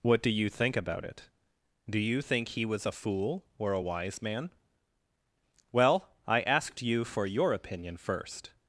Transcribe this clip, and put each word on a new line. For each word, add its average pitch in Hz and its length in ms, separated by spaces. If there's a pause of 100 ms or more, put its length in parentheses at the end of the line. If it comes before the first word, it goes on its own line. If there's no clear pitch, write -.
"What 117 220
do 123 80
you 107 180
think 123 260
about 90 300
it? - 260 (600)
Do 107 80
you 117 220
think 120 280
he 113 160
was 107 220
a 101 60
fool, 107 560 (100)
or 104 160
a 95 80
wise 87 420
man?" 117 300 (1200)
"Well, 131 380 (180)
I 113 140
asked - 420
you 117 220
for 104 220
your 127 260
opinion 87 440
first. - 540 (180)